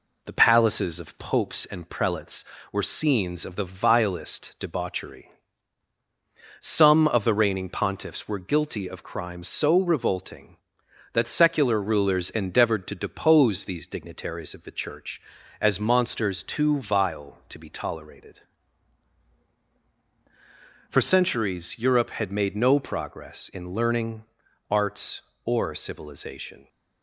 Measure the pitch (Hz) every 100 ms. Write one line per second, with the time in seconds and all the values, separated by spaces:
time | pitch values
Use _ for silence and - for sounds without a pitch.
0 | _ _ - - - 117 113 - 92 82
1 | 82 - - 127 101 - - 92 87 -
2 | 101 87 76 - - - - 101 95 -
3 | 156 127 90 87 98 95 92 92 117 117
4 | 107 87 78 - - - 82 90 90 -
5 | 73 67 - _ _ _ _ _ _ _
6 | _ _ _ _ - - - - 151 156
7 | 156 123 110 104 104 95 92 - 101 98
8 | 90 - - 101 90 147 151 107 92 92
9 | - 107 87 87 87 - 151 175 180 151
10 | 113 92 - 71 71 - _ _ _ _
11 | _ 117 117 - 170 - 131 110 101 107
12 | 98 92 87 113 95 123 117 107 - 95
13 | 101 - 160 160 123 92 - 85 - 92
14 | 85 80 87 85 78 85 - - - 73
15 | - - - - - - 107 98 107 123
16 | 120 - 107 92 - - 151 147 110 101
17 | 95 78 73 - _ 80 78 - 98 80
18 | 76 69 - - _ _ _ _ _ _
19 | _ _ _ _ _ _ _ _ _ _
20 | _ _ _ _ _ - - _ _ 135
21 | - 185 180 123 104 90 85 - 123 127
22 | 117 - 101 101 101 101 123 143 - 90
23 | 73 78 71 - - 92 90 98 117 117
24 | 113 110 - _ _ _ _ 107 101 -
25 | - - _ _ - 120 90 78 - 85
26 | 76 71 69 67 - - 67 _ _ _